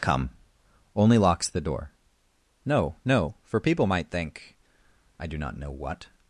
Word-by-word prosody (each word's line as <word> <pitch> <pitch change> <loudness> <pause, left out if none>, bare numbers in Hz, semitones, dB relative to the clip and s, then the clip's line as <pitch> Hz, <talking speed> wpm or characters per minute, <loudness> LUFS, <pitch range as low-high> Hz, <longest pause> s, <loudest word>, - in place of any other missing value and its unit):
"Come; 65 -1 +1 0.6
only 110 +3 +7
locks 90 -5 +5
the - - -4
door." 75 - -6 0.7
"No, - - +1
no, - - +3
for 110 - -1
people 160 +2 +3
might 90 -5 0
think.... 85 -4 -7 0.6
I 85 - -8
do 80 -1 -8
not 75 -4 -7
know 70 0 -10
what." 70 - -9
85 Hz, 150 wpm, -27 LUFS, 75-105 Hz, 0.7 s, only